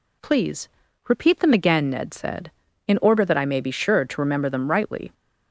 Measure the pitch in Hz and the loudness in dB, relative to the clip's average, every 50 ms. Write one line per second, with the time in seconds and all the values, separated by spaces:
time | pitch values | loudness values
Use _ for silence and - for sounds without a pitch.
0 | _ _ _ _ - - 302 262 180 151 147 - - _ _ _ _ _ _ _ | _ _ _ _ -2 0 0 2 2 -2 -6 -10 -14 _ _ _ _ _ _ _
1 | _ - 240 - - 320 359 _ - 320 247 196 - 175 165 156 147 135 131 - | _ -2 -2 2 4 2 2 _ 4 4 4 4 4 2 2 2 0 -2 -4 -4
2 | - - - - - - - - 175 160 _ _ _ _ _ _ _ - 202 - | -6 -8 -10 -8 -8 -8 -8 -8 -12 -14 _ _ _ _ _ _ _ 0 0 4
3 | - 214 226 214 202 170 160 147 139 139 139 135 127 135 127 - - - 214 175 | 4 4 4 4 2 2 0 0 0 -2 -2 -2 -4 -4 -6 -4 -2 0 0 0
4 | 135 - - - 143 143 143 143 143 139 135 131 131 143 160 208 214 - - - | 0 -2 -4 -4 -2 -2 -2 -2 -2 -2 -2 -4 -2 -2 -2 -2 -2 -4 -8 -10
5 | - - _ _ _ _ _ _ _ _ | -10 -14 _ _ _ _ _ _ _ _